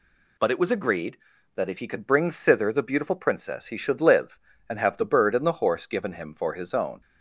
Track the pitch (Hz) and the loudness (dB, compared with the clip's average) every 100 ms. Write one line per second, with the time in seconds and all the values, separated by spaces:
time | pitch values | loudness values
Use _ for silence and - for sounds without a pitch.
0 | _ _ _ _ 110 127 175 226 117 92 | _ _ _ _ 0 2 0 0 0 0
1 | 92 - _ _ _ - 92 92 117 117 | -2 -10 _ _ _ -6 -6 -6 -8 -10
2 | 104 139 170 - - 117 104 120 120 139 | 0 2 2 0 2 4 4 0 -2 -4
3 | 147 185 - 98 - 64 - 110 - 127 | -2 -2 -2 -2 -6 -10 -8 -6 -4 2
4 | 160 98 62 - _ _ _ 110 104 - | 6 6 2 -18 _ _ _ 0 0 0
5 | 107 139 104 120 160 165 101 85 - 98 | 2 4 4 2 0 0 -2 0 -4 -4
6 | 92 82 78 76 82 85 87 131 78 55 | -6 -10 -14 -6 -6 -4 -4 -4 -4 -8
7 | _ _ | _ _